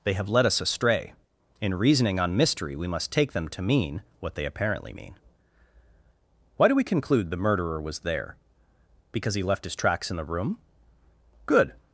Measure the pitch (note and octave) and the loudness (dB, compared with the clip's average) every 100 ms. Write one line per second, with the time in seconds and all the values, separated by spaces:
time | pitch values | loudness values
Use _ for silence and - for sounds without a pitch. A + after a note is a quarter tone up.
0 | G#2 F#2+ G2 A#2 A#2+ - F#2 - A#2+ G#2+ | -2 -4 0 4 4 4 0 2 2 2
1 | - - _ _ _ _ G#2 F#2 A#2+ C#3 | -2 -18 _ _ _ _ -2 2 4 4
2 | A2+ F#2 F2 F#2+ D#3 - D2+ C#2+ F2+ E2 | 4 2 0 2 2 0 -6 -6 -4 -4
3 | - - C#3+ F2+ D#2+ - F#2 C#3 D#2+ D#2+ | -2 -2 0 -2 -6 -6 -2 0 -2 -8
4 | - _ E2 - D2 - G#2 F2+ A1 G#1+ | -12 _ -10 -6 -8 -4 -4 -4 -8 -14
5 | - - _ _ _ _ _ - _ _ | -16 -20 _ _ _ _ _ -20 _ _
6 | _ _ _ _ _ - G3 C4+ - E3 | _ _ _ _ _ 2 4 4 2 0
7 | - C3 E2+ F2 G#2+ G2 E2+ D#2+ D2+ D2+ | 2 2 2 -2 0 0 0 -4 -6 -6
8 | E2+ D#2 G1+ - _ _ _ _ _ _ | -4 -4 -6 -16 _ _ _ _ _ _
9 | _ A2 A2+ G2+ F#2 F#2+ F2 - G2+ E2+ | _ -6 -4 -2 0 -2 -4 -2 0 0
10 | - F2 D2+ E2+ A#2 A3+ _ _ _ _ | -4 -6 -4 -4 -2 -6 _ _ _ _
11 | _ _ _ _ - B3+ C#2 - _ | _ _ _ _ 2 2 2 -4 _